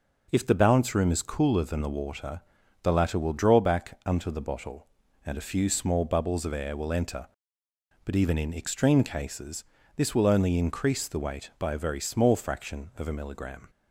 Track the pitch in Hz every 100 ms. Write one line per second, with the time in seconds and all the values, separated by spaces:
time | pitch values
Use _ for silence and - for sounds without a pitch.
0 | _ _ _ 120 - 92 104 127 123 104
1 | 90 82 - - 151 98 76 76 73 71
2 | 71 - 73 82 _ _ _ _ 90 85
3 | 85 90 78 76 104 117 95 85 - -
4 | - 90 87 76 71 67 - 69 _ _
5 | _ _ 76 71 - 95 98 - 92 87
6 | 80 82 82 87 80 73 69 73 76 85
7 | 90 65 - _ _ _ _ _ _ _
8 | - 95 90 80 76 85 - - 135 147
9 | 117 80 69 - 69 80 - _ _ -
10 | 143 123 104 101 92 87 85 - 139 135
11 | - 80 71 69 - _ 82 76 82 71
12 | - - 120 110 - 67 - 73 73 -
13 | 80 73 71 69 65 67 67 _ _